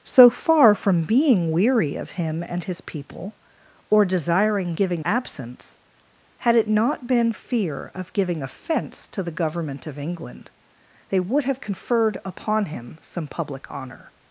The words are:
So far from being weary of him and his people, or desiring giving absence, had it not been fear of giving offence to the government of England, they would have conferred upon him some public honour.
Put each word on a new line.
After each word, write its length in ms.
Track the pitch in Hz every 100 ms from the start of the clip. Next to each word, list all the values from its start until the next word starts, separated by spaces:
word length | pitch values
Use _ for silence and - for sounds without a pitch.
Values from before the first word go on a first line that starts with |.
So 260 | - - 247
far 440 | - - 320 247
from 300 | 202 202 175
being 480 | 160 233 311 196 165
weary 440 | 160 226 254 151
of 160 | 151 151
him 320 | - 160 160 175
and 160 | 175
his 180 | 175 175
people, 540 | - 156 139 147 180 - _ _ - _ _
or 160 | 214
desiring 680 | 190 185 151 175 214 208 180
giving 300 | 165 190 170 156
absence, 720 | 220 247 - 120 127 - - _ _ _ _ _ _
had 160 | 240 233
it 120 | 208
not 380 | 214 233 - 240
been 260 | 240 233
fear 600 | 226 - 240 180 143 -
of 180 | - 180
giving 300 | - 180 165
offence 640 | 135 - - 294 147 - -
to 140 | -
the 80 | 170
government 560 | 156 160 165 156 139 160
of 120 | 139
England, 520 | 147 170 127 123 - _ _ _ _ _ _
they 100 | 190
would 240 | 185 269
have 160 | 247 254
conferred 580 | - 190 - 233 220 208
upon 420 | 196 - - 214 180
him 320 | 139 120 156
some 260 | - - 151
public 420 | - 147 131 -
honour. 420 | 139 131 156 - _ _